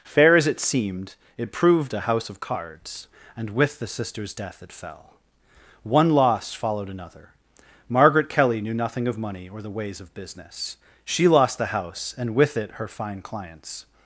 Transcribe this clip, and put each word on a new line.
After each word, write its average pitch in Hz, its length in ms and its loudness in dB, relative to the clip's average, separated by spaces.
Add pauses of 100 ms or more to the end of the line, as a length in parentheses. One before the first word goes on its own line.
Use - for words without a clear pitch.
Fair 160 320 6
as 156 120 4
it 139 120 -2
seemed, 95 560 -4 (220)
it 117 140 -6
proved 165 420 2
a 104 80 -4
house 113 280 -2
of 101 100 -14
cards, 85 680 -10 (280)
and 113 160 -8
with 139 280 0
the 113 80 -6
sister's - 460 -8
death 95 280 -12
it - 100 -18
fell. - 420 -16 (720)
One 151 260 4
loss 131 440 2
followed 104 360 -4
another. 87 400 -14 (600)
Margaret 147 400 6
Kelly 123 320 2
knew 110 120 -4
nothing 117 340 -4
of 117 100 -4
money 98 320 -8
or 104 120 -12
the 107 80 -10
ways 101 300 -8
of 90 140 -18
business. - 640 -12 (260)
She - 240 0
lost 143 300 4
the 110 100 -2
house, 95 500 -8
and 120 180 -4
with 143 200 4
it 107 180 -6
her 110 140 -8
fine 101 340 -10
clients. 85 640 -14 (200)